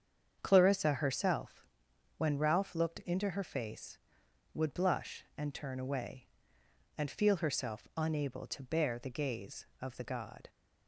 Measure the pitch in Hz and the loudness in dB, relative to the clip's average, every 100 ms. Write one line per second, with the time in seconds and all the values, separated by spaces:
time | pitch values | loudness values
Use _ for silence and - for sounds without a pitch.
0 | _ _ _ _ - 190 185 202 160 139 | _ _ _ _ 6 8 8 4 0 2
1 | 143 - 196 139 123 - _ _ _ _ | 0 0 0 0 -4 -18 _ _ _ _
2 | _ _ 160 143 151 170 196 165 165 - | _ _ 0 2 2 2 0 0 0 -2
3 | - 180 202 170 185 135 110 - - - | -2 0 0 -2 -4 -4 -4 -8 -14 -18
4 | _ _ _ _ _ 147 156 - 185 135 | _ _ _ _ _ -2 -2 2 2 2
5 | - - - - 147 - 139 131 131 139 | -2 -14 -14 -6 -6 -4 -6 -4 -2 -2
6 | 107 127 _ _ _ _ _ _ _ - | -4 -10 _ _ _ _ _ _ _ -6
7 | 147 - 208 190 151 - 120 110 - - | -6 2 2 4 0 -2 -4 -6 -8 -4
8 | 160 151 143 - - - 131 160 143 120 | 0 0 -2 -4 -8 -10 -2 0 0 -2
9 | 131 123 143 110 98 - - _ 131 - | -6 -4 -2 -4 -8 -14 -16 _ -10 -8
10 | 123 127 110 - - _ _ _ | -6 -6 -6 -12 -18 _ _ _